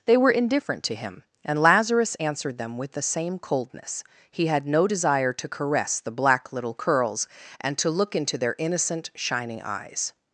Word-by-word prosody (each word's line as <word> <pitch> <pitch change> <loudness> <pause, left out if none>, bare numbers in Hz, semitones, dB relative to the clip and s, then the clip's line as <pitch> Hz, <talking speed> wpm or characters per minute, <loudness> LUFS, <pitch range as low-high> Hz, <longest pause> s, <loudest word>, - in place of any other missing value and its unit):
They 235 +1 +7
were 260 0 +7
indifferent 240 +4 0
to - - -1
him, - - -11 0.2
and 150 0 -1
Lazarus 220 +7 +6
answered 150 -4 -3
them 115 -1 -7
with 135 +2 -7
the 145 - -6
same 170 +5 -1
coldness; 135 -8 -5 0.3
he 170 - 0
had 145 -2 0
no 155 +5 +4
desire 145 -11 +2
to - - -8
caress 145 0 -1
the - - -8
black 130 +2 +2
little 120 -2 -5
curls, 115 -4 0 0.3
and 135 +1 -3
to 165 - +3
look 205 +5 -1
into 150 -4 0
their 120 -1 -1
innocent 165 0 -1
shining 115 -2 -3
eyes. - - -4
150 Hz, 180 wpm, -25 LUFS, 130-175 Hz, 0.3 s, They